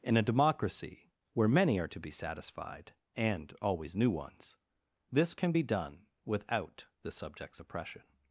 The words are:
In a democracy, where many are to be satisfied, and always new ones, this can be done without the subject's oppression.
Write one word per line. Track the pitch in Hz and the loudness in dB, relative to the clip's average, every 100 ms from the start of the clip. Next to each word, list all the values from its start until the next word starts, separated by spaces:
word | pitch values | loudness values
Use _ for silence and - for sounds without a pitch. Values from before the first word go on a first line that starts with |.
In | - 113 | 4 4
a | |
democracy, | 110 117 151 151 101 - - - _ _ _ | 4 4 4 2 -4 -4 -10 -14 _ _ _
where | - 107 | 2 6
many | 147 190 98 | 6 6 2
are | 82 | 0
to | - | -6
be | 80 | -10
satisfied, | - 80 80 - - - 76 - _ _ | -8 -6 -8 -10 -12 -10 -12 -16 _ _
and | - 113 92 71 - | -2 0 -2 -6 -4
always | 104 87 78 | -2 -2 -2
new | 90 123 | 2 2
ones, | 82 67 _ - - _ _ _ _ _ | 2 -6 _ -20 -20 _ _ _ _ _
this | 127 165 | 0 0
can | - 175 | 0 0
be | 170 | 0
done | 135 101 76 76 _ _ | 0 -2 -2 -12 _ _
without | - 104 - 117 80 - - _ | -4 -4 0 -2 -2 -12 -20 _
the | 82 | -10
subject's | - 78 - 73 - | -8 -10 -10 -14 -12
oppression. | - 87 80 - _ _ _ | -10 -8 -8 -14 _ _ _